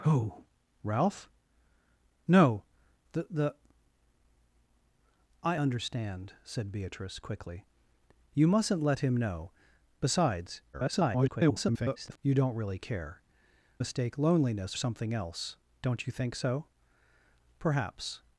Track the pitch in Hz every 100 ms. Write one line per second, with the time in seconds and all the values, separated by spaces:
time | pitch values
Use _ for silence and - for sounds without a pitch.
0 | 156 143 107 - - _ _ _ 104 110
1 | 185 - - _ _ _ _ _ _ _
2 | _ _ - 185 143 104 _ _ _ _
3 | _ 160 165 156 147 - _ _ _ _
4 | _ _ _ _ _ _ _ _ _ _
5 | _ _ _ _ 170 170 139 123 - 123
6 | 107 92 95 - - - 101 101 92 -
7 | 95 - - 104 - 90 _ _ _ _
8 | _ _ _ - 160 214 214 185 147 135
9 | 135 123 113 85 85 _ _ _ _ _
10 | 135 - 156 90 87 - _ 135 131 -
11 | 156 120 131 - 160 104 - 117 123 -
12 | - - 139 135 131 113 104 95 - 104
13 | 80 - _ _ _ _ _ _ 120 -
14 | 120 139 151 170 131 107 95 - 123 110
15 | 113 117 85 - - - _ _ 131 123
16 | - - 123 - 127 131 - _ _ _
17 | _ _ _ _ _ _ 165 143 98 -
18 | - - _